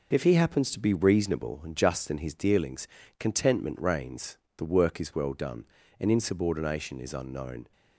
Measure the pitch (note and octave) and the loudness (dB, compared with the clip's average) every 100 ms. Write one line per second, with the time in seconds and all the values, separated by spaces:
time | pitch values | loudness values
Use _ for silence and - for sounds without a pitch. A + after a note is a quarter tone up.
0 | _ C3+ F3 E3+ E3 C#3+ C3+ - G#2+ F2+ | _ 2 4 4 4 2 -2 0 0 4
1 | F#2+ G#2+ G2+ C#2 A1+ C2+ E2 D#2+ F#2 E2+ | 6 6 2 -2 -4 -10 -10 2 2 2
2 | - D2 D#2+ - G2 G2+ C#2 C2 - - | -6 -6 -6 -2 2 2 0 -8 -16 -18
3 | - _ A2 - C3+ B2 - - F2+ D#2+ | -20 _ -4 2 2 2 -2 -2 -2 -2
4 | B1+ B1 - - _ - E2 F#2 E2+ - | -4 -12 -14 -18 _ -10 2 4 4 0
5 | D#2+ D#2+ C#2+ C2+ C#2+ A1+ - _ _ _ | -6 -4 -4 -4 -8 -8 -16 _ _ _
6 | G2+ A2+ G#2 F2 E2+ D#2 D#2 D2+ - C2 | 2 2 0 -2 -2 0 -2 -4 -8 -12
7 | C2 C#2 C2 C2 C2 B1 B1 _ _ | -10 -10 -10 -10 -10 -12 -16 _ _